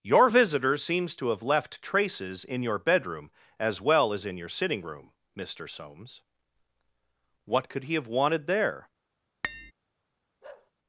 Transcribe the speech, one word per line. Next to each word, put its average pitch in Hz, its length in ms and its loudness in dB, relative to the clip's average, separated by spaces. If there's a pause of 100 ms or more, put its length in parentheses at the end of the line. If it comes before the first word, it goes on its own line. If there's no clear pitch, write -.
"Your 190 260 6
visitor 151 500 4
seems 175 380 -2
to 131 120 -4
have 104 140 -2
left 139 400 -2
traces 101 600 -2
in 127 200 -6
your 110 160 -2
bedroom 90 520 0 (280)
as 107 240 -2
well 131 320 4
as 98 100 -6
in 92 140 -6
your 85 100 -10
sitting 156 320 -2
room, 80 320 -12 (240)
Mister 85 320 -10
Soames." 78 540 -16 (1200)
"What 123 240 0
could - 160 -8
he 160 120 -4
have 135 120 -4
wanted 143 380 2
there?" 160 420 -2 (2000)